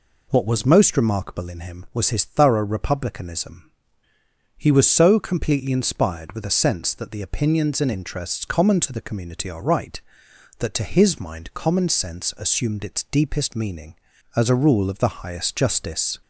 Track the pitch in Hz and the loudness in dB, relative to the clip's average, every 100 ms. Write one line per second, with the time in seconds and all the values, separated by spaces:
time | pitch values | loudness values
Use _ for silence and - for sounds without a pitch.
0 | _ _ _ 135 104 117 123 175 196 - | _ _ _ 0 2 0 6 6 6 4
1 | 110 101 - - 87 85 87 87 - 120 | 2 0 -4 -8 -8 -10 -12 -12 -8 -4
2 | - 107 - - 143 110 104 104 - 139 | -2 -2 -2 4 4 4 0 -2 -2 -2
3 | 135 - 87 82 - 82 - _ _ _ | -2 -8 -10 -10 -10 -14 -20 _ _ _
4 | _ _ _ _ _ _ 151 139 - - | _ _ _ _ _ _ 4 4 4 6
5 | 170 214 - 175 - 143 135 131 - - | 6 6 2 -2 0 0 0 -2 -2 -2
6 | 107 82 80 107 101 - 151 92 - - | -2 -2 -10 -10 -4 0 0 0 -6 -8
7 | 107 107 98 - 147 160 151 139 139 98 | -10 -8 -6 -2 0 2 0 0 -2 -2
8 | 90 92 87 - - - 196 196 - 117 | -6 -8 -8 -8 -4 2 4 2 0 -6
9 | - 104 87 85 92 85 117 160 - - | -6 -8 -8 -8 -8 -6 0 -2 -2 -14
10 | _ _ _ - - _ 117 - 104 170 | _ _ _ -20 -20 _ -6 -4 0 4
11 | 202 151 85 80 85 - 160 180 180 - | 4 2 -8 -10 -12 -4 0 0 0 -2
12 | 87 85 - - 92 - 120 104 95 - | -4 -8 -10 -6 -4 -2 -2 -4 -6 -8
13 | - 143 151 - 139 113 107 85 76 - | -2 0 2 0 -2 -4 -6 -6 -14 -20
14 | _ _ _ - 117 127 151 110 95 95 | _ _ _ 0 2 4 4 4 2 0
15 | 113 - 92 87 - - 127 - 85 80 | -2 -2 -10 -6 -6 0 0 0 -4 -6
16 | - - | -6 -8